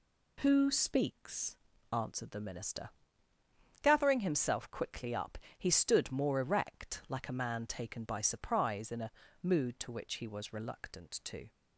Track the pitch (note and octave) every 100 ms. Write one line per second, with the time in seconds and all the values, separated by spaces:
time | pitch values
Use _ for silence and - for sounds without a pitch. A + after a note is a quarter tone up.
0 | _ _ _ - C#4 C#4 C#4 - - C4+
1 | A3 _ - - - - _ _ _ A#2
2 | A2 - G2+ G#2 G#2+ F2+ - - - _
3 | _ _ _ _ _ _ _ - C#4+ D4+
4 | C#4 C4 F#3+ D3 - A2+ - - - -
5 | A#2+ A2+ - - - - F#3 - - G#3
6 | C#3 C3+ C#3+ C3+ C3 G3 - _ - -
7 | - C3+ - B2+ B2 A#2 A#2 - A#2 A#2+
8 | A2 G#2+ - - - A3+ B2+ G2+ A2+ A#2
9 | A2+ - - _ F3+ F3 B2 B2 - A#2
10 | - - A2+ G#2 G#2 - A2+ - - -
11 | E2+ - - D#2+ C2+ _ _